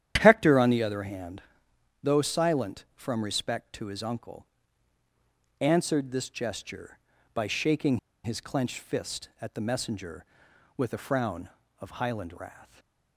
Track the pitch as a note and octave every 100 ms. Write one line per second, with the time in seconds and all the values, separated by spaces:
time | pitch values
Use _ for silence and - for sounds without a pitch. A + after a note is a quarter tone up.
0 | _ - G#3 A3 E3 C3+ B2 A#2+ A2 G2+
1 | G2+ G2 F2 G2 - _ _ _ _ _
2 | C#3 D3 C3+ - E3+ D3+ G2+ - - _
3 | - A#2 G#2+ - - A#2 _ - G#2 G2+
4 | A2 A#2+ - E2+ _ _ _ _ _ _
5 | _ _ _ _ _ _ C#3 E3+ - D3+
6 | C3+ B2+ - - A#2 - - F2+ F2 -
7 | _ _ _ - G#2+ - D#3 D3+ D3+ B2
8 | _ _ - A2 - C#3+ B2+ - - B2+
9 | - - - _ A2+ - G#2+ B2+ - G2+
10 | F2+ E2 - _ _ _ _ - B2 A2
11 | - C3+ A#2 F2 F2 _ _ _ G2 -
12 | B2 A2 E2+ E2+ F2+ - - - _ _
13 | _